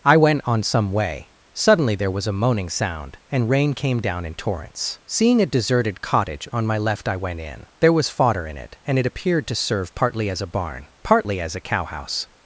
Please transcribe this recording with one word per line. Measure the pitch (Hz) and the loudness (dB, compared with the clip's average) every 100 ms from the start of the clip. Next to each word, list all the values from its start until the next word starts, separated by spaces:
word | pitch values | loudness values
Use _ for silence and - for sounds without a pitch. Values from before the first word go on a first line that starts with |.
I | 143 160 | 8 8
went | 151 151 | 6 4
on | - 113 | 2 0
some | 101 123 101 | 2 0 2
way. | 101 95 71 - _ _ | 0 -2 -4 -12 _ _
Suddenly | - - 196 131 | 0 4 4 4
there | 98 98 | 2 0
was | 95 | 0
a | 104 | -2
moaning | 98 120 110 90 | 0 0 0 -2
sound, | - 101 80 69 - _ | -4 -4 -4 -10 -16 _
and | 135 113 | -2 2
rain | 135 147 | 2 2
came | 135 139 120 | 0 -2 -2
down | 101 87 | -2 -4
in | 85 | -6
torrents. | 82 - 85 71 - - - | -6 -4 -4 -8 -8 -8 -8
Seeing | - - 226 247 | -8 2 4 4
a | |
deserted | 165 127 107 127 110 92 | 2 0 2 2 0 -4
cottage | - 123 98 73 - | 0 0 0 -8 -6
on | 120 | -2
my | 110 107 | -2 0
left | 107 104 - | -2 -2 -4
I | 95 | -4
went | 92 85 | -6 -6
in. | 78 60 - _ | -10 -12 -18 _
There | 165 | 4
was | 165 - | 4 0
fodder | - 127 104 80 | 2 2 2 -4
in | 71 | -10
it, | 58 - - | -14 -12 -2
and | 131 | 0
it | |
appeared | 123 - 180 170 - | 0 -2 -2 -2 -2
to | |
serve | 127 - 104 90 | -6 -2 -2 -4
partly | - 123 110 104 | -2 -2 0 -4
as | 92 | -4
a | 95 | -4
barn, | 98 85 64 71 _ | -4 -4 -8 -16 _
partly | - 226 101 95 | 2 2 2 -4
as | 82 | -4
a | 95 | -8
cowhouse. | - 101 82 78 69 - - _ | -4 -4 -2 -10 -8 -8 -10 _